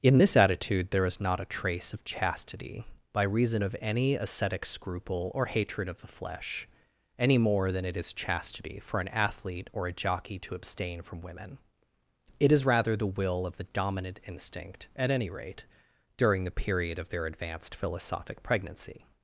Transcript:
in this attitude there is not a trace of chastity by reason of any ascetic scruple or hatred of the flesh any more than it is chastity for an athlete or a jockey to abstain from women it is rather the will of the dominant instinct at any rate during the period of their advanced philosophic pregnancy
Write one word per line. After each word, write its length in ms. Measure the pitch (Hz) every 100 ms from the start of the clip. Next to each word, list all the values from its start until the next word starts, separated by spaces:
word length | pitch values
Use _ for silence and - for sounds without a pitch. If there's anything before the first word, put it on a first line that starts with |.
in 140 | 127 131
this 220 | 190 123
attitude 540 | 98 90 - 95 92
there 120 | 98
is 160 | 92 -
not 220 | 95 92
a 140 | 95 -
trace 360 | 98 87 -
of 140 | - -
chastity 800 | - 92 - - - - 98 - - _
by 120 | 104
reason 380 | 101 110 120 113
of 140 | 98 113
any 340 | 110 110 135 143
ascetic 480 | 101 - 98 95
scruple 680 | - - - 87 - 90 92
or 120 | 139 127
hatred 440 | 113 104 - 95
of 100 | -
the 80 | -
flesh 600 | - 90 80 - - - _ _ _ _ -
any 200 | 123 127
more 320 | 113 101 95
than 140 | 92
it 140 | 92 85
is 160 | -
chastity 680 | - - 85 - - - -
for 220 | - 104
an 80 | 92
athlete 580 | 113 104 - 95 90 -
or 140 | 104 90
a 40 |
jockey 460 | 90 98 90 - 92
to 180 | - 90
abstain 460 | - - 90 85
from 180 | - 85
women 380 | 90 82 107 143 _ _ _ _ _ _ _ -
it 100 | 143
is 140 | 147
rather 320 | 131 117 113 110
the 160 | 104
will 340 | 98 95 90 92
of 120 | -
the 100 | 95
dominant 540 | 107 98 95 92 92 -
instinct 600 | 87 - 87 85 - - -
at 160 | 131
any 160 | 135 98
rate 360 | 92 - - - _ _ _ _ -
during 300 | 117 95 90
the 120 | -
period 400 | - 90 85 85
of 120 | 80
their 160 | 87 80
advanced 500 | - 82 82 - -
philosophic 680 | 87 85 - 90 - -
pregnancy 640 | - 110 98 78 - - _ _